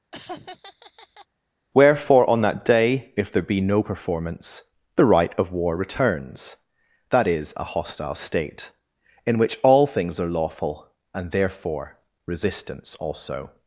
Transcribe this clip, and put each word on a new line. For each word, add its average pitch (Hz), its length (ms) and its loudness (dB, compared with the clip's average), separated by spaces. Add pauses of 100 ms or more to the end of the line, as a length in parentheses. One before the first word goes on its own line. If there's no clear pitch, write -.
(1700)
Wherefore 143 560 6
on 113 120 2
that 101 240 0
day, 120 520 2
if 101 140 -4
there 98 100 0
be 95 200 -2
no 101 200 2
performance, 85 840 -6 (340)
the 160 80 6
right 87 320 4
of 90 140 -2
war 85 260 -4
returns, 87 800 -4 (540)
that 117 180 2
is 78 280 -2
a 73 80 -8
hostile 78 520 -6
state, - 560 -4 (540)
in 117 120 0
which - 240 0
all 135 240 6
things 87 340 -4
are 85 80 -2
lawful, 80 600 -6 (260)
and 90 160 -8
therefore 87 680 -4 (280)
resistance 87 680 -4
also. 71 560 -8 (160)